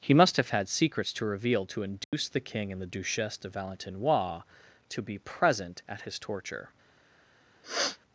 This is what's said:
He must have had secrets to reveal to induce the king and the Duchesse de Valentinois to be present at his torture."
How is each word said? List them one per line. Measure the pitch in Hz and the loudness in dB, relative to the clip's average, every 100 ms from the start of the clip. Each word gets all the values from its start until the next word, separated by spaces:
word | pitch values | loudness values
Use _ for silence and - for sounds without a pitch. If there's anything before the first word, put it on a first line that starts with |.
He | - | 8
must | 143 180 - | 8 8 6
have | 127 | 2
had | 107 98 | 0 0
secrets | - 160 - 98 | 2 2 2 -4
to | - | -2
reveal | 110 101 120 113 95 | -2 0 2 2 0
to | - | -4
induce | 98 101 - 147 - | -4 -6 -6 -4 -2
the | 135 | -4
king | - 110 101 | -4 -6 -4
and | 95 | -6
the | 92 | -6
Duchesse | 95 92 - 107 - | -6 -4 -2 -4 -6
de | 98 | -8
Valentinois | 101 95 95 98 95 131 139 90 85 - - - _ _ | -8 -8 -8 -10 -4 2 2 2 -6 -12 -20 -20 _ _
to | - | -8
be | 107 101 | -6 -8
present | - - 175 110 87 90 - | -10 2 2 2 -4 -12 -12
at | 101 | -10
his | - - | -10 -10
torture." | - 98 - - - _ _ _ _ _ _ _ _ _ - - - - _ | -8 -8 -6 -10 -12 _ _ _ _ _ _ _ _ _ -8 -2 -2 -4 _